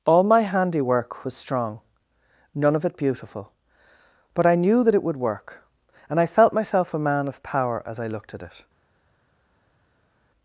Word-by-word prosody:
All 165 +3 +6
my 225 +3 +6
handiwork 160 - -1
was 130 -1 -5
strong, 120 -5 -3 0.8
none 145 +1 +2
of 155 - -2
it 175 -1 -3
beautiful; 125 -7 -5 0.8
but 170 0 +3
I 170 - +6
knew 205 +8 +3
that 225 -3 +4
it 200 - +2
would 165 -3 -3
work, 110 -6 -6 0.4
and 150 - -3
I 170 - +4
felt 220 +7 +5
myself 195 -5 0
a - - -1
man 145 -2 -1
of 135 - -11
power 125 -5 -3
as 115 0 -10
I 115 - -5
looked 110 -1 -11
at - - -13
it. - - -19
150 Hz, 165 wpm, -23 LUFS, 125-180 Hz, 0.8 s, All